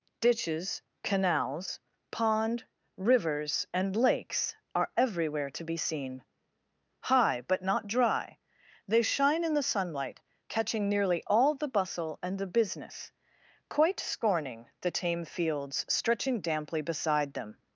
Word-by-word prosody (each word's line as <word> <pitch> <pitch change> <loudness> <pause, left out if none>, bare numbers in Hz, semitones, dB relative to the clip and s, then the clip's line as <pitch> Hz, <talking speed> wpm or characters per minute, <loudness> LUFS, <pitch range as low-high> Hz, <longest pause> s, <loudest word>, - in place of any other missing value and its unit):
Ditches, 195 -7 +1 0.2
canals, 180 -4 0 0.3
pond, 225 +1 +1 0.3
rivers, 160 - +2
and 190 +2 0
lakes 245 +4 +2 0.2
are - - +1
everywhere 160 - +1
to 165 - -7
be 165 0 -4
seen. 135 -5 -3 0.8
High, 120 - +4
but 185 +9 0
not 190 +3 0
dry, 235 +4 +1 0.5
they 230 +3 +4
shine 285 +8 +3
in 325 -2 0
the 295 - +3
sunlight, 180 - -2 0.3
catching 220 -2 0
nearly 200 -4 +2
all 250 +8 +5
the 300 +1 -3
bustle 185 - -2
and 185 +2 -3
the 195 - -2
business, 220 +2 -2 0.6
quite 320 +6 +3
scorning 150 - -1 0.2
the 180 - +1
tame 170 -1 -1
fields 155 -4 -2
stretching 235 0 +1
damply 155 -1 -2
beside 150 -2 0
them. 105 - -8
185 Hz, 125 wpm, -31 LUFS, 155-225 Hz, 0.8 s, all